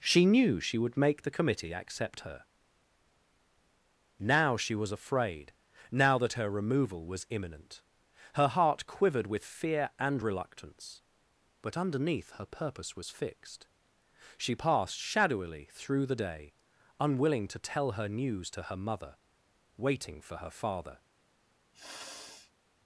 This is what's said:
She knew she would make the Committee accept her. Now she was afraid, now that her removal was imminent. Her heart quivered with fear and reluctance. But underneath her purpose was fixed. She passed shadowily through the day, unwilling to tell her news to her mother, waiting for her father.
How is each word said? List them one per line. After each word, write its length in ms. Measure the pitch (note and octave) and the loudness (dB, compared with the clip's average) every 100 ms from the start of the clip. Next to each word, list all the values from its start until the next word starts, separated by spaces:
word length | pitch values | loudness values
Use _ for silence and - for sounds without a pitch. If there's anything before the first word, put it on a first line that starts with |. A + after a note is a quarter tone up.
She 220 | - E3+ | 6 6
knew 340 | F3+ A#3 A#3 F#2 | 8 8 6 2
she 200 | - A2+ | 0 0
would 180 | A#2 C3+ | 0 4
make 240 | C#3+ D3 | 4 4
the 160 | D3 - | -4 0
Committee 380 | D#3+ G#2 E2 | 2 0 -4
accept 460 | F2 - - A2+ - | -8 -8 -6 -6 -6
her. 240 | - C2+ - _ _ _ _ _ _ _ _ _ _ _ _ _ _ _ _ _ | -10 -12 -16 _ _ _ _ _ _ _ _ _ _ _ _ _ _ _ _ _
Now 380 | G2+ D3 D3+ A#2 | 4 6 6 2
she 160 | - | 0
was 180 | G#2+ G#2+ | -2 -2
afraid, 640 | G#2 - C3+ A2+ D#2 C#2 _ _ - - | -4 0 0 0 -2 -14 _ _ -20 -4
now 260 | B2+ C3+ C3 | 4 6 6
that 160 | A#2 | 2
her 160 | - G#2 | 0 -2
removal 560 | G2+ G#2 C3+ C3 F2 | 0 2 2 2 -2
was 220 | E2 F#2 - | -6 -8 -4
imminent. 540 | A2 F#2 D#2 - - _ _ _ _ - | -6 -6 -10 -18 -20 _ _ _ _ -6
Her 140 | - C#3+ | 2 2
heart 400 | F#3 D#3+ - - | 4 2 2 -6
quivered 400 | - G3 C3 G2+ | 2 2 4 0
with 180 | G#2 | -2
fear 460 | - - E3 D#3 C#3 - | -4 -6 -2 0 -2 -2
and 240 | C3+ C#3 | 0 2
reluctance. 840 | G#2+ F#2 - - D2+ - - - _ _ _ _ _ _ | 0 -2 -6 -12 -18 -16 -18 -18 _ _ _ _ _ _
But 140 | A2 E3 | -6 -2
underneath 540 | F#3+ C#3 D3+ C3 - - | -2 0 0 -2 -6 -12
her 80 | |
purpose 500 | G2 - D#3 A2 F#2 | -12 -6 -6 -6 -12
was 160 | - F2 | -10 -12
fixed. 560 | - A2 - - - - _ _ _ _ _ - - | -6 -8 -8 -20 -20 -20 _ _ _ _ _ -20 -8
She 180 | - | -4
passed 460 | A#2 D#3+ C#3 F#2 - | 0 2 2 2 -6
shadowily 720 | - G#3+ F#3+ A2 F2 D#2 C#2+ | -2 2 4 2 -4 -10 -14
through 340 | - - C#3 C3 | -16 -2 0 0
the 160 | B2 | 0
day, 300 | F#2+ D#2 D2 _ _ _ _ - | -2 -4 -14 _ _ _ _ -2
unwilling 480 | D3 C3 D#3 C3+ G2+ | 0 2 2 2 -4
to 100 | - | -8
tell 340 | - D3+ C#3 | -6 -2 -2
her 160 | G#2 G#2 | -2 -4
news 420 | G#2+ C3+ G2+ F2 | -2 -2 -4 -6
to 140 | - | -10
her 120 | E2+ F#2+ | -8 -6
mother, 400 | G2+ G#2+ C#2 - _ _ _ _ _ - | -4 -6 -8 -18 _ _ _ _ _ -4
waiting 420 | B2+ C#3 - D2+ | -2 -2 -6 -14
for 180 | - D2 | -12 -10
her 120 | E2 | -10
father. 480 | - A2+ F#2 D#2+ C2 _ _ _ _ _ _ _ - - - - - - - - _ _ _ | -6 -4 -4 -8 -16 _ _ _ _ _ _ _ -20 -16 -14 -14 -14 -16 -20 -20 _ _ _